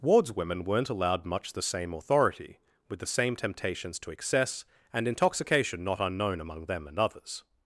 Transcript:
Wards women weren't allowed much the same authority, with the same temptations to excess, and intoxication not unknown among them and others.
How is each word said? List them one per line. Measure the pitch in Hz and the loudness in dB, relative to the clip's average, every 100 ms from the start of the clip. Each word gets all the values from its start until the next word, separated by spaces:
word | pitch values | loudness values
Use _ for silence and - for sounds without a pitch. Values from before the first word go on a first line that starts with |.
Wards | 139 226 143 | 6 6 4
women | 95 85 87 | -2 -2 -2
weren't | 87 107 131 | 2 0 0
allowed | 101 90 90 | 0 2 2
much | 87 101 - | 0 -4 -4
the | 98 | -6
same | - 92 87 | -4 -4 -4
authority, | 82 - 143 117 - 80 - _ _ _ | -6 2 4 4 0 -16 -18 _ _ _
with | 95 | -8
the | |
same | - - 123 | -2 0 0
temptations | 120 107 - 98 87 90 85 | 0 -4 -2 -4 -4 -6 -8
to | - | -10
excess, | 78 - 135 131 - - _ _ | -8 0 2 2 -4 -14 _ _
and | 117 117 | -2 -2
intoxication | 120 180 - 156 147 131 85 | 2 2 2 2 2 2 -2
not | 92 98 | -2 0
unknown | 95 92 104 87 | 0 2 0 0
among | 80 80 | -6 -10
them | 82 90 73 | -6 -6 -4
and | 78 | 0
others. | 110 - - - _ _ | 0 0 -14 -14 _ _